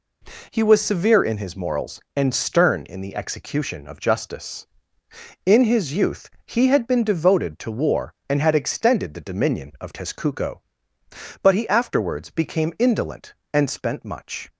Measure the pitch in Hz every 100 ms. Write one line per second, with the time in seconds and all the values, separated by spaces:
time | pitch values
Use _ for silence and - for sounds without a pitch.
0 | _ _ - - - - 220 214 - 185
1 | 196 214 113 107 98 90 87 73 62 -
2 | _ - 135 - - 170 175 90 67 90
3 | 98 107 - - - 143 143 78 71 73
4 | 113 113 - 78 - - - _ _ _
5 | _ - - - - 226 226 233 147 160
6 | 98 73 - - - - 254 277 233 247
7 | 214 180 170 190 90 78 - 110 151 78
8 | 65 _ _ 143 156 151 - - 226 233
9 | 90 78 78 92 147 98 69 - - -
10 | 90 - 151 139 80 - _ _ _ _
11 | _ - - - 190 190 226 220 247 120
12 | 92 78 - - 151 160 160 - 247 170
13 | 80 62 - - _ 147 143 - 117 104
14 | 107 80 - - -